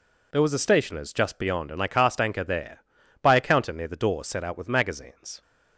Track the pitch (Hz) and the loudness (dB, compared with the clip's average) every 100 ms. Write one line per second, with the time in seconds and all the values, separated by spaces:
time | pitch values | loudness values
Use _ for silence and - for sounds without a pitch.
0 | _ _ _ 143 151 139 - 190 - 78 | _ _ _ 0 2 0 4 2 2 -10
1 | 73 - 107 - 95 90 76 80 95 127 | -8 -2 -2 -2 -2 -2 -4 -4 0 2
2 | 127 - 110 98 92 85 - - _ _ | 2 2 -4 -2 -4 -4 -4 -18 _ _
3 | _ _ 143 127 - 147 - 80 82 85 | _ _ 4 4 4 2 2 -8 -8 -2
4 | 107 80 - 95 87 85 90 127 104 73 | -2 -2 -6 -6 -6 -8 -2 -2 -2 -6
5 | 62 _ - - _ _ _ | -14 _ -20 -20 _ _ _